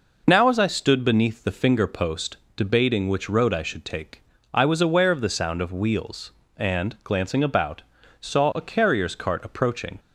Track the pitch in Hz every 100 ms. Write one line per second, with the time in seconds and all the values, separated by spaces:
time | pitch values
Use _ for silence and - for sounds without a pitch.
0 | _ _ - 185 247 233 - - - 135
1 | 123 110 113 110 - - 131 120 95 -
2 | 85 80 - - _ - 98 117 127 110
3 | 95 95 - 107 120 85 78 80 - 82
4 | 78 - _ _ _ - 139 160 170 175
5 | 185 160 107 - 82 85 87 90 110 104
6 | - - - _ _ - 101 90 98 -
7 | - 98 95 135 143 104 76 73 _ _
8 | - _ - 143 147 - - - 214 117
9 | 87 - - 87 - - 123 - - 98
10 | _